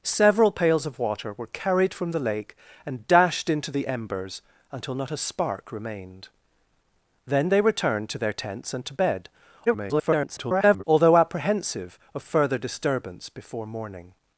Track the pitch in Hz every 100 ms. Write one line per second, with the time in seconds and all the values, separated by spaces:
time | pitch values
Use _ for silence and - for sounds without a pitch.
0 | - - 208 208 220 - 170 160 151 131
1 | 113 104 113 101 117 - 196 185 190 -
2 | 170 165 120 107 107 _ - - - 127
3 | - 175 180 - - 151 143 139 131 123
4 | 110 98 95 - _ _ _ 131 - 131
5 | 135 151 - - 160 98 - 110 113 104
6 | 92 92 92 _ _ _ _ _ _ _
7 | _ _ - 139 175 196 208 - 160 107
8 | 107 113 107 - 110 98 - 127 - 139
9 | 185 95 - _ _ _ - 214 101 -
10 | - 156 143 - 120 185 202 196 190 156
11 | 165 170 165 170 143 208 - 110 90 -
12 | _ - - 160 143 127 123 - 147 131
13 | 95 90 - - - 120 110 113 110 92
14 | 87 92 _